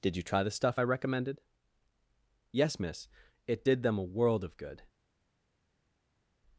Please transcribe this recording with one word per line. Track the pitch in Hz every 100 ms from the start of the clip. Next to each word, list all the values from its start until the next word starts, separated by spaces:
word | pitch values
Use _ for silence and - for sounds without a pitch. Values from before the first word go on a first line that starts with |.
"Did | 98 90
you |
try | - 98
the | 101
stuff | - 127 120
I |
recommended?" | 123 131 135 131 127 139 _ _ _ _ _ _ _ _ _ _ _
"Yes, | 123 151 -
miss. | 85 - - - - _ -
It | 113
did | - 131
them | 120 104
a |
world | 90 101 120 110
of | 90 -
good." | 71 73 - _ _ _ _ _ _ _ _ _ _ _ _ _ _ _ _